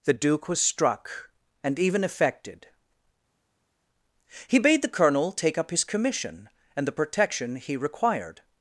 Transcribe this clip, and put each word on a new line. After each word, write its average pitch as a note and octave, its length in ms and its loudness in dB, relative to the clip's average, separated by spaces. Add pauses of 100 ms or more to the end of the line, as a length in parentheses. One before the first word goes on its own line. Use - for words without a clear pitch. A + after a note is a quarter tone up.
The C#3+ 80 4
Duke D3 360 2
was F3 140 -2
struck, - 720 -2 (320)
and C#3 160 -2
even F#3 240 2
affected. C3 640 -4 (1800)
He A#3+ 120 4
bade D4 220 4
the - 80 -4
Colonel D3+ 420 2
take D#3+ 260 0
up D#3+ 140 -4
his E3+ 140 -2
commission, G#2 640 -6 (260)
and C#3+ 120 -2
the - 120 -4
protection D3 600 -2
he C3+ 200 -6
required. C3+ 640 -4 (200)